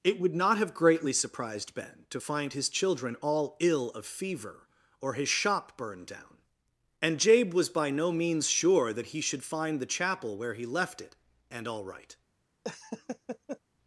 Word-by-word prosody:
It 190 +2 +2
would 180 -1 +1
not 190 +6 +4
have 215 0 -1
greatly 165 -4 +4
surprised 105 -4 -2
Ben - - -12
to - - -7
find 150 -2 -4
his 140 -1 0
children 130 -8 -1
all 150 0 -2
ill 155 -8 +2
of 110 -1 -13
fever, 185 +9 -8 0.4
or 135 0 -3
his 140 +1 -3
shop 200 -1 +1
burned 90 -5 -11
down. - - -17 0.6
And 155 -1 +1
Jabe 225 -1 +7
was 175 -2 +2
by 155 -3 -1
no 155 +5 0
means 165 -2 0
sure 385 +8 +4
that - - -7
he 155 - -7
should 145 -3 -2
find 160 -2 -3
the 125 - -5
chapel 180 - -2
where 120 0 -5
he 120 +3 -9
left 120 - -3
it, - - -20 0.3
and 115 -1 -10
all 110 -3 -7
right. 95 - -16
150 Hz, 175 wpm, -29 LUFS, 125-175 Hz, 0.6 s, Jabe